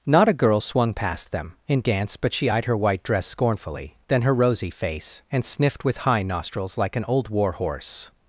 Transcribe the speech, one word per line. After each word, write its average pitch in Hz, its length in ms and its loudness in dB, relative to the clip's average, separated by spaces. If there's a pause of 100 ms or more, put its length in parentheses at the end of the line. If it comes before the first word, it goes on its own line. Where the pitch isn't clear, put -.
Not 160 220 6
a - 60 4
girl 110 280 4
swung 117 320 0
past - 380 -4
them 80 260 -8 (100)
in 139 140 2
dance 104 360 0
but - 160 -2
she 135 160 0
eyed 110 180 0
her 120 100 2
white 101 280 0
dress 98 220 0
scornfully, 82 720 -2 (120)
then 127 140 2
her 131 120 4
rosy 120 360 2
face, - 600 -6
and 127 140 0
sniffed - 400 0
with 131 140 0
high 117 240 2
nostrils 92 560 -6
like 98 180 0
an 110 80 -2
old 123 240 -2
war 104 260 0
horse. - 560 -4 (180)